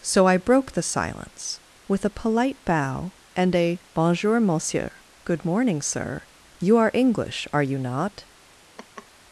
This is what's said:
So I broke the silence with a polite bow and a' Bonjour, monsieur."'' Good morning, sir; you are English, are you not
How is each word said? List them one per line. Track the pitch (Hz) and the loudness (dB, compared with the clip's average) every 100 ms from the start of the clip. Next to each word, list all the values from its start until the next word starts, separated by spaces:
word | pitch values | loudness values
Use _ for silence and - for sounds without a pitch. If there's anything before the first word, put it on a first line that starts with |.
So | - 202 | 2 4
I | 185 185 | 6 4
broke | 208 254 262 | 4 2 2
the | - | -6
silence | - 135 82 50 - - - - - - - | -4 -4 -4 -8 -16 -14 -12 -12 -16 -20 -4
with | 196 | -2
a | 202 - | -2 -2
polite | 226 226 262 262 | -2 0 0 -2
bow | - 160 135 131 180 - - | -2 0 0 -4 -8 -12 -8
and | - 185 | 0 2
a' | 175 170 175 - | 2 0 -2 -6
Bonjour, | - 165 170 208 233 | 0 2 2 2 2
monsieur."'' | 208 160 - 156 - - - - | 2 0 -2 -4 -6 -12 -20 -12
Good | - 170 | -6 -4
morning, | 170 190 254 151 | -2 0 0 -2
sir; | - - - 147 - - - - | -4 -6 -6 -10 -14 -20 -20 -4
you | 180 226 | 2 4
are | 220 | 4
English, | 220 254 202 - - - | 2 2 0 -4 -8 -4
are | 147 | -2
you | 139 135 | 0 -2
not | 127 127 196 - - - - - - - - - - - - | -4 -4 -6 -8 -20 -20 -20 -20 -20 -20 -20 -20 -20 -20 -20